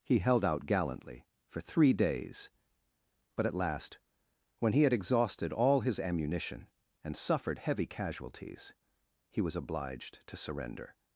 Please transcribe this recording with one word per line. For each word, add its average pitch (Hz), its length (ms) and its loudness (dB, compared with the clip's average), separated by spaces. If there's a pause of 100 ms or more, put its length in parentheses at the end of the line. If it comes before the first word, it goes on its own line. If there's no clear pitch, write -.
He 120 160 4
held 110 240 4
out 80 220 2
gallantly 69 600 -2 (220)
for - 140 -8
three 147 320 6
days; 85 560 -2 (840)
but 107 100 2
at 82 80 0
last, 82 460 -2 (600)
when 113 140 4
he 143 100 6
had 131 100 6
exhausted 110 580 0
all 131 300 4
his 110 180 0
ammunition 82 680 -2 (360)
and 78 140 -6
suffered - 420 -2
heavy 113 260 -2
casualties, - 880 -10 (560)
he - 120 -2
was 80 140 0
obliged 69 720 -6
to - 100 -10
surrender. 62 580 -8 (200)